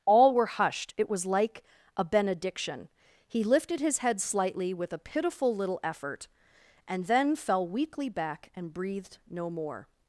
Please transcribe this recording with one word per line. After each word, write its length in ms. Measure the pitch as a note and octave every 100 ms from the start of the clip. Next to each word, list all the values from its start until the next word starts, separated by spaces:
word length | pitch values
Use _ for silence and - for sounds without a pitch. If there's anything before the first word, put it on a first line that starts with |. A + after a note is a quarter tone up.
All 280 | - A3 C4
were 140 | A#3+ A3+
hushed; 460 | - F3+ - - -
it 100 | G#3+
was 200 | G3 F#3
like 360 | F#3+ A3 - _ _ _
a 80 | -
benediction. 880 | E3+ G#3+ G3+ F3+ F3+ - - C3 - _ _ _ _
He 160 | A#3
lifted 360 | G#3+ C#4+ - E4+
his 200 | D4+ -
head 200 | B3 G3+
slightly 540 | - G3+ F#3+ - F#3
with 180 | F#3 F3
a 40 | D#3+
pitiful 580 | - D4+ E4+ - B3+
little 240 | G#3 F#3+ F#3
effort, 440 | D#3+ D#3+ C#3 C3 - _ _ _ _ _ -
and 180 | F#3
then 300 | F3+ B3 C#4+
fell 320 | D4+ - F#3 F3
weakly 420 | G#3+ D#4 - C#4
back 420 | F3+ D#3+ D3+ -
and 200 | - E3+
breathed 440 | E3+ F#3+ G3 F#3+ - _
no 200 | F3 E3+
more. 380 | E3 D3+ A2+ - _